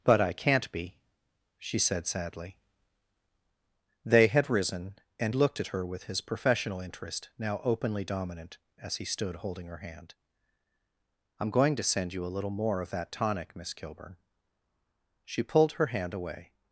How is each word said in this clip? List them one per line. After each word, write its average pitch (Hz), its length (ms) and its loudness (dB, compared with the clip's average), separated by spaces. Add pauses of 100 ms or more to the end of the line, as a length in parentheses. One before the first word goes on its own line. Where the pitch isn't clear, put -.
But 110 160 8
I 92 140 2
can't 135 380 2
be," 87 300 -8 (560)
she - 200 -6
said 92 300 0
sadly. 87 520 -8 (1400)
They 113 240 10
had 143 220 4
risen, 95 500 -2 (200)
and 113 160 0
looked 131 280 2
at - 120 -4
her 92 140 -2
with 92 180 -8
his 95 160 -6
professional 110 640 -2
interest 90 560 -12
now 104 260 -4
openly 110 400 0
dominant, 90 540 -6 (200)
as 98 200 -8
he 90 80 -8
stood 90 300 -6
holding 90 300 -8
her 85 120 -12
hand. 82 360 -14 (1300)
"I'm 104 100 0
going 139 260 4
to 98 80 -4
send 92 280 -2
you 90 120 -4
a 90 100 -4
little 98 160 -4
more 101 320 -2
of 87 80 -8
that 87 220 -6
tonic, 101 440 -4
Miss 87 160 -10
Kilburn." 82 460 -14 (1040)
She - 180 -4
pulled 156 320 4
her 151 140 0
hand 92 260 -4
away. 87 380 -8 (200)